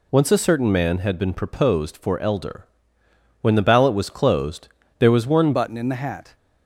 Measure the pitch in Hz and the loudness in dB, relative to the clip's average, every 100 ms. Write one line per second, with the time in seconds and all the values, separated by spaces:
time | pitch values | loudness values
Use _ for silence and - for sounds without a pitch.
0 | _ 131 147 202 - 156 120 95 85 87 | _ 0 2 0 2 2 2 2 0 -2
1 | 101 87 95 87 101 - 139 85 76 - | -4 -4 -4 -4 -10 -2 0 0 -4 -8
2 | 107 92 104 101 80 - _ _ _ _ | -6 -4 -4 -6 -8 -14 _ _ _ _
3 | _ _ _ _ - 107 101 120 135 101 | _ _ _ _ 0 2 4 4 4 0
4 | 95 - 135 82 71 - - _ _ _ | -6 -2 0 0 -4 -10 -20 _ _ _
5 | 117 120 120 160 160 127 104 113 123 127 | 4 4 2 2 2 0 -4 -6 -6 -6
6 | 135 92 - _ _ _ | -8 -10 -18 _ _ _